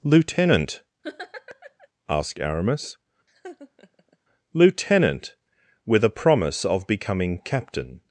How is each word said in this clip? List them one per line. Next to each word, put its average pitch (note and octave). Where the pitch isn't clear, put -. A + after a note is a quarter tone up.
"Lieutenant?" D#3
asked D2+
Aramis. E2+
"Lieutenant, E3+
with A2+
a G#2
promise G2+
of F#2
becoming F#2
captain." C2